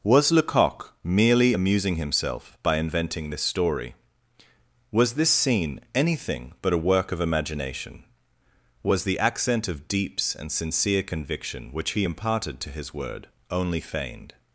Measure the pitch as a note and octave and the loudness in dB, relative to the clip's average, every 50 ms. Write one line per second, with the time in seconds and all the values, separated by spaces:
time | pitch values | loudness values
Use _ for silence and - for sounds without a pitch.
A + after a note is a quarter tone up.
0 | - G2+ A#2+ C#3+ C#3+ - E3 D#3+ D3+ - D3 C3+ F#2+ D2 - - - - _ _ | 6 8 6 6 6 6 4 4 2 4 4 4 4 4 2 -6 -18 -18 _ _
1 | - E2+ F2+ G2+ A2 A#2 A#2+ B2 B2 B2+ A2+ F#2 F#2 F#2+ G2+ G2+ F#2 G2 F2 D#2+ | -2 2 4 4 6 6 6 6 4 4 4 2 2 4 2 2 2 0 -2 -2
2 | D#2 D2 - - C#2+ C#2 B1 A1+ - - - _ - F2 D#2 D#2 D#2+ D#2+ D#2 E2+ | -2 -2 -2 -2 -2 -2 -6 -6 -10 -16 -20 _ 0 0 2 2 0 0 0 -2
3 | E2 D#2+ - E2 D#2 D2+ D2+ D2 - - - F#2+ F2 E2+ D2+ C2 A#1+ B1 - _ | -2 -2 -6 -8 -8 -8 -8 -6 -6 -4 0 0 0 0 0 -2 -6 -10 -14 _
4 | _ _ _ _ _ _ _ _ - _ _ _ _ _ _ _ _ _ - A2 | _ _ _ _ _ _ _ _ -20 _ _ _ _ _ _ _ _ _ 2 2
5 | B2 A#2+ A#2+ C#3+ D#3+ D#3+ - - - C3+ B2 G2+ E2 D2+ C2+ - - _ - B2+ | 2 4 2 0 2 2 2 2 2 2 2 2 0 -2 -4 -8 -14 _ 0 0
6 | D3+ E3+ E3 C#3 - - D#2+ B1 B1 C2+ - _ - F#2 F2 E2 D#2+ F2+ F#2+ F#2 | 2 2 0 -2 -4 -6 -6 -6 -6 -14 -16 _ 0 2 2 4 4 4 4 4
7 | F2 - F#2 E2 E2+ E2 E2 D#2 D2+ D2+ D#2 D2 C#2 C2 C2 - - - B1+ - | 2 0 -2 -2 0 0 0 0 0 -2 -4 -4 -6 -6 -8 -10 -12 -12 -14 -18
8 | - _ _ _ _ _ _ _ _ _ _ _ _ _ _ _ - F#2+ G2 F#2 | -20 _ _ _ _ _ _ _ _ _ _ _ _ _ _ _ 0 0 0 2
9 | - G2 F#2 - G#2 A#2 - - - B2+ A#2+ A2+ - - E2 C#2+ - _ G2 G2 | 2 -2 0 2 0 0 0 0 -2 0 0 0 -2 -4 -6 -8 -6 _ -2 -2
10 | G2+ D2+ - - - - - - - D#2 - - E2 D#2+ D#2 - - G#2 G2 G2 | -2 -2 -4 -6 -6 -6 -6 -8 -8 -6 -6 -4 -4 -2 -2 -2 0 2 2 0
11 | F#2+ - - D#2+ D2+ C#2 D#2+ - - - - C2 A#1 A#1 C2 D#2 D#2+ - - G#2+ | 0 -2 -4 -6 -4 -4 -6 -6 -6 -10 -10 -10 -12 -8 -8 -6 -6 -2 -2 -2
12 | G2 F2 E2 - G#2+ A2+ A2 A2 - D#2 C2 C2 - - C2+ D2+ D2 - - D2 | -2 -2 -2 -4 -4 -2 -2 -2 -4 -6 -8 -8 -10 -10 -8 -10 -10 -10 -8 -8
13 | C2+ A#1+ G#1+ G1+ - - _ _ _ _ F2+ F#2 F#2 F2+ E2+ E2 - - - D#2 | -8 -6 -8 -10 -14 -18 _ _ _ _ -2 -2 0 0 -2 -4 -4 -4 -6 -6
14 | C#2 B1 A1+ A1 G#1+ - _ _ _ _ | -6 -6 -10 -14 -18 -18 _ _ _ _